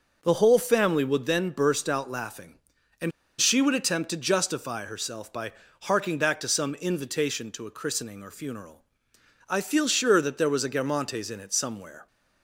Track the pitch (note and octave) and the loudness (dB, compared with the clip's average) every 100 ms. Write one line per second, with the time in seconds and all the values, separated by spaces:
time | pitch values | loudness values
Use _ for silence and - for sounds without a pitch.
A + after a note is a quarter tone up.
0 | _ _ E3+ E3+ A3 A#3+ - A#3 G3+ D#3 | _ _ 0 6 6 6 6 4 4 2
1 | C3+ C#3 B2+ E3+ F#3 C#3+ C#3+ C#3 - C#3 | 2 0 2 0 0 2 2 2 0 -2
2 | C3 B2+ A2 - F2 - _ _ _ _ | -4 -8 -8 -12 -18 -20 _ _ _ _
3 | E3 - _ - - A#3+ C#4 C4 - E3 | -8 -8 _ 0 2 4 4 2 0 -2
4 | D#3+ E3+ C3 F#3 F3+ C#3 C3+ A2+ G2+ G#2+ | -2 -6 0 0 0 -4 -6 -8 -8 -8
5 | - A2+ G#2 A#2 A2 - - _ - G3 | -8 -8 -10 -8 -8 -10 -20 _ 0 0
6 | F#3+ D3+ D3+ D3+ C3+ - C#3+ C#3+ F3+ F3 | 0 0 0 0 -2 0 -2 -4 -2 -2
7 | C3+ D#3 D3 - A2+ - A2 - D3+ - | -2 -2 -2 -2 -8 -10 -12 -8 -6 -4
8 | A#2 G2+ G2 - D3 A2+ E2+ D#2 _ _ | -6 -12 -16 -10 -10 -10 -12 -20 _ _
9 | _ _ _ _ - F#3+ G3 D4+ C#4+ - | _ _ _ _ -4 -4 2 0 2 2
10 | B3 F#3+ C#3+ C3 D#3 C#3+ C3 C3+ C3+ D3 | 6 6 4 0 2 2 0 -2 0 -2
11 | C3 A#2+ G2 G#2+ G2 - B2+ G#2+ F2 D2 | -2 -6 -8 -12 -4 -4 -4 -8 -12 -18
12 | - _ _ _ | -20 _ _ _